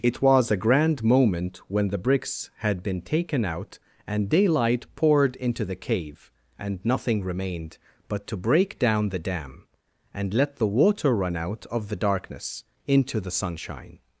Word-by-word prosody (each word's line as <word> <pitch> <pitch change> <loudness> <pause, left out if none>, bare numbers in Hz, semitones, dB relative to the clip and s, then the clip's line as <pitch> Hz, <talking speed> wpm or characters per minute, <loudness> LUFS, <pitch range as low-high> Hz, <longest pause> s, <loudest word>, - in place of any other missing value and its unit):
It 120 -1 +1
was 135 -3 +5
a 105 - +2
grand 135 +6 +3
moment 100 -7 +3
when 100 0 0
the 100 - -3
bricks 135 +8 0
had 105 -4 -1
been 95 -2 -3
taken 150 - -1
out 80 -2 -6 0.3
and 105 -1 -2
daylight 140 - +3
poured 145 -4 +4
into 120 -3 -2
the 95 -2 -5
cave, 80 -4 -5 0.3
and 100 -2 -5
nothing 115 -3 0
remained 90 -3 -5 0.3
but 100 -1 -5
to 110 - -5
break 155 - +2
down 110 -5 +2
the 95 -1 -4
dam 80 -6 -7 0.5
and 100 -1 -4
let 140 +4 +1
the 110 - +2
water 145 - +3
run 90 -4 -1
out 90 +7 -5
of 115 -3 -4
the 105 - -3
darkness 100 -3 -3 0.2
into 135 -5 +3
the 95 -3 -7
sunshine. 85 -3 -5
105 Hz, 165 wpm, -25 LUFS, 95-130 Hz, 0.5 s, was